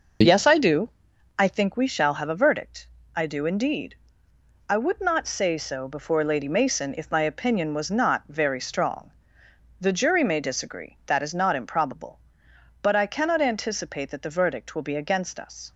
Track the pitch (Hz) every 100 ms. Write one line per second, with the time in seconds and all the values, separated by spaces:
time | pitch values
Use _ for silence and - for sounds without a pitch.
0 | _ _ 214 196 294 320 214 151 226 _
1 | _ _ _ - 196 - 196 - 262 -
2 | 147 147 151 165 294 226 - - - -
3 | - - 160 147 151 202 269 220 110 -
4 | - _ _ _ _ _ - 208 277 -
5 | 370 320 - - 190 160 - 135 131 147
6 | - 160 151 151 139 180 269 - 139 -
7 | - 160 156 - 247 214 156 147 156 214
8 | 214 135 - 147 147 131 - - 151 -
9 | - - _ _ - _ - - 185 180
10 | 277 359 247 156 139 127 - 90 80 _
11 | - 143 147 175 190 143 107 165 147 123
12 | - - - _ - - - _ 202 208
13 | 208 - 311 330 269 214 - 208 170 156
14 | 139 143 156 160 180 127 - 165 147 143
15 | 147 190 180 - - - -